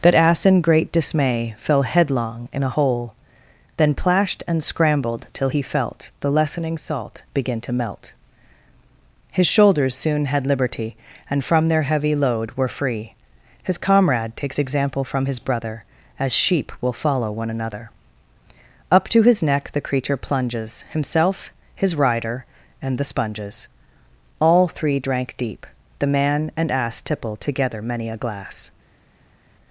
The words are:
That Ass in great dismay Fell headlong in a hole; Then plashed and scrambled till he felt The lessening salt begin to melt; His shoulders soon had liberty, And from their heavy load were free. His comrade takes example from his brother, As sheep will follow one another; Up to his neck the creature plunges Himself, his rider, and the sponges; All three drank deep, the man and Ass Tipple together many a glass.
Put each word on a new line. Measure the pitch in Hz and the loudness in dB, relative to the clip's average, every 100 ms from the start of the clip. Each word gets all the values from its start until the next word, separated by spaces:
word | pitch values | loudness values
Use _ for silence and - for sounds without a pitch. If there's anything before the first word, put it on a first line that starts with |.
That | 175 | 6
Ass | 170 165 170 196 | 6 4 4 4
in | 190 | 4
great | 165 160 - | 4 2 2
dismay | 165 - 151 135 120 117 107 | 0 2 2 0 0 -4 -6
Fell | - 143 | 0 2
headlong | 131 175 156 131 117 113 120 | 2 2 2 0 -2 -8 -8
in | 135 | -4
a | 135 | -2
hole; | 151 139 120 120 _ _ _ _ _ _ - | 0 0 0 -6 _ _ _ _ _ _ 0
Then | 151 | 2
plashed | 143 180 180 202 - - | 4 2 2 0 -4 -2
and | 165 | 0
scrambled | - - 160 147 120 117 - | 0 2 2 2 -2 -6 -10
till | - 135 | -4 -2
he | 143 | -2
felt | 135 147 120 - - _ | -2 -2 -4 -8 -18 _
The | 143 | 0
lessening | 147 151 - 165 165 | 2 0 -2 -4 -6
salt | - 135 107 - - | -4 -6 -6 -14 -6
begin | - 127 117 | -4 -2 -4
to | - | -4
melt; | 123 120 - - - _ _ _ _ _ - _ _ _ _ _ | -4 -4 -8 -16 -20 _ _ _ _ _ -20 _ _ _ _ _
His | - 180 | 0 2
shoulders | - 208 156 131 | 6 6 4 0
soon | - 156 151 143 | 0 0 0 0
had | 143 | -2
liberty, | 131 135 127 - 113 - - - - | 0 0 0 -2 -8 -10 -20 -20 -4
And | 143 | -4
from | - 160 160 | 2 2 4
their | 160 | 0
heavy | 143 151 151 | 0 0 0
load | 147 139 117 113 | 2 0 0 -4
were | - 131 | -2 -4
free. | - 139 113 110 _ _ _ _ _ | -2 -4 -4 -8 _ _ _ _ _
His | - 175 | -2 -2
comrade | - 196 180 123 113 - | 2 4 4 0 -4 -6
takes | 139 - | -4 -2
example | 135 143 139 143 | -2 -2 -2 -2
from | 135 135 | -4 -2
his | 135 127 | -2 -4
brother, | - 120 113 110 - _ _ - | -4 -4 -4 -10 -16 _ _ -6
As | 135 | -2
sheep | - - 175 - - | 0 2 0 -2 -4
will | 123 | -4
follow | - 151 135 110 | -2 -2 0 -2
one | 107 113 | -4 -4
another; | 113 113 104 113 _ _ _ _ _ _ - - _ _ | -4 -6 -8 -14 _ _ _ _ _ _ -20 -20 _ _
Up | 185 - | 2 4
to | 226 | 6
his | 220 220 | 6 4
neck | 151 139 - | 2 0 -2
the | 143 | -6
creature | - 135 - 139 | -2 -4 -2 -4
plunges | - 135 127 117 110 - - | -2 -2 -2 -4 -6 -8 -6
Himself, | 156 143 165 175 190 - _ _ | -4 0 2 2 0 -12 _ _
his | - 190 | -2 0
rider, | 156 135 117 113 123 - - _ _ | 2 2 0 -4 -6 -10 -20 _ _
and | 135 127 | -4 0
the | |
sponges; | 143 - 110 107 101 - - _ _ _ _ _ _ _ | 0 0 -4 -4 -8 -8 -10 _ _ _ _ _ _ _
All | 160 175 180 | 4 4 2
three | - 151 139 | 0 -2 0
drank | 135 127 127 - | -2 -4 -4 -6
deep, | 117 - - - _ _ | -6 -6 -16 -20 _ _
the | 143 | 0
man | 139 143 147 156 - | 2 2 0 -2 -4
and | 160 | -2
Ass | 131 117 - | -2 -2 -2
Tipple | - 151 113 107 | -2 -4 -4 -6
together | - 135 131 113 | -6 -2 -4 -4
many | 113 120 113 | -6 -6 -6
a | 110 | -6
glass. | 120 101 95 - - _ _ _ _ _ _ _ _ _ _ | -6 -6 -8 -8 -8 _ _ _ _ _ _ _ _ _ _